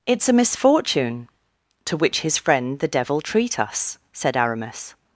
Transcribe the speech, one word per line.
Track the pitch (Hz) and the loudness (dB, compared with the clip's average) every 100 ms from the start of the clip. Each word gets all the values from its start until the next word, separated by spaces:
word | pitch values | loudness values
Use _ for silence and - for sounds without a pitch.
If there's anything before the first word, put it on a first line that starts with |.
"It's | - 240 - | -2 0 4
a | |
misfortune, | 240 240 - 262 311 - 151 120 120 120 _ _ _ _ _ | 4 4 4 4 4 2 -2 -2 -4 -12 _ _ _ _ _
to | - | -6
which | 160 160 - | 0 0 0
his | 160 - | -2 -2
friend, | - 139 123 139 | 2 2 0 -4
the | 160 | -2
devil, | 135 123 147 | -2 0 -2
treat | - 214 240 - | 0 -2 -2 -2
us," | 107 - - - _ | -4 -4 -8 -12 _
said | - 143 | -4 -2
Aramis. | 127 117 113 113 - - - _ | 0 -2 -2 -8 -12 -18 -20 _